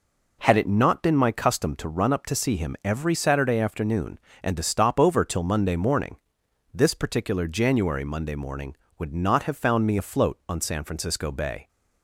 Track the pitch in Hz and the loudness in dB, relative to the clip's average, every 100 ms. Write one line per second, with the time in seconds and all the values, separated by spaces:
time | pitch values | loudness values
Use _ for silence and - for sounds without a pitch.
0 | _ _ _ _ - 110 - 101 139 - | _ _ _ _ 4 4 4 2 2 2
1 | 165 147 120 - 127 - 82 71 82 80 | 2 2 2 2 0 0 -4 -6 -6 0
2 | 110 139 - 139 - 92 78 - 98 110 | 0 0 -2 -4 -2 -2 -4 -4 -4 -2
3 | 165 165 156 143 127 117 110 - 107 110 | -2 0 2 2 2 2 0 -2 0 0
4 | 60 - _ - - 82 80 - 113 131 | -2 -10 _ -8 -4 -2 -2 2 2 4
5 | 165 156 87 92 87 107 95 87 107 143 | 4 4 0 -2 0 2 2 0 0 0
6 | 50 - _ _ _ _ _ 85 151 - | -4 -12 _ _ _ _ _ 2 2 2
7 | 147 127 - 92 85 82 120 131 90 69 | -2 -2 -2 -2 -2 0 2 2 0 -2
8 | 71 76 78 73 67 69 67 - _ _ | -4 -4 -4 -6 -6 -8 -10 -14 _ _
9 | 80 82 95 127 - 139 127 117 110 104 | -6 -2 2 2 0 -2 0 2 2 0
10 | - 135 98 - - 85 - 80 76 80 | -2 0 0 0 -8 -6 -4 -6 -6 -6
11 | 87 - 78 69 73 52 - _ _ _ | -6 -4 -6 -4 -6 -6 -14 _ _ _